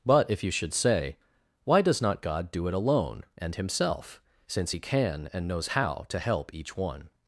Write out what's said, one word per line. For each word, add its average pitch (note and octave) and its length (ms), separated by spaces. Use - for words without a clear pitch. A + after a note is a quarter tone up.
But C3 260
if G#2 120
you F#2+ 80
should E2 220
say: D#2+ 440
"Why E3+ 180
does F3+ 200
not G2+ 220
God E2+ 260
do F2 180
it F2 60
alone F#2+ 500
and E2+ 180
Himself, - 640
since F2+ 240
He E2+ 100
can E2 540
and F2 140
knows F2 220
how G#2+ 380
to F#2 120
help E2+ 340
each - 240
one?" C#2+ 320